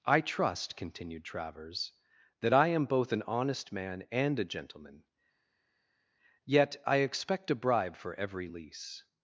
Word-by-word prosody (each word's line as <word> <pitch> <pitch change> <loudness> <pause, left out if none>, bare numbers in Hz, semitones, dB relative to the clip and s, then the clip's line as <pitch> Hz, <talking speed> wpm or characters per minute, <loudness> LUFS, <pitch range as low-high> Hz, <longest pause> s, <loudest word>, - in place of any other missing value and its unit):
"I - - +7
trust," - - -1
continued 80 -2 -10
Travers, 80 +3 -7 0.5
"that 115 +3 +4
I 145 +4 +9
am 160 -4 +2
both 130 -3 +1
an 110 -1 +1
honest 125 +5 -2
man 95 -1 -7
and 135 +4 +1
a 100 - 0
gentleman, 85 - -11 1.4
yet 145 +1 +4
I 140 - +5
expect 185 +7 0
a - - +4
bribe 115 -9 +1
for - - -9
every 95 -2 -5
lease." 85 -4 -12
115 Hz, 145 wpm, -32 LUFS, 90-140 Hz, 1.4 s, I